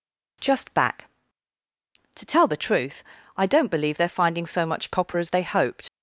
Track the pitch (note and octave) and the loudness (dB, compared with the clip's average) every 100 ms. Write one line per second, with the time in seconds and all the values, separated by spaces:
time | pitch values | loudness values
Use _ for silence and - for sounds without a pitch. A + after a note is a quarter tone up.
0 | _ _ _ _ - C4+ - - B2 - | _ _ _ _ 0 0 0 0 0 -2
1 | - _ _ _ _ _ _ _ _ _ | -18 _ _ _ _ _ _ _ _ _
2 | _ - - D#4+ C#4+ D#3 - F#3+ C3 - | _ -16 0 2 2 0 0 0 0 -10
3 | - - - - F#3+ D4 B3 D#3 D3+ D3+ | -20 -20 -14 -2 2 4 2 0 -2 0
4 | F3 - E3+ E3 E3 - E3 - - - | -2 2 0 0 -4 -2 -2 -4 -4 -4
5 | F3+ F3 E3+ F#3 F3 G3 B2+ - - _ | -2 -4 0 -2 0 0 0 -2 -18 _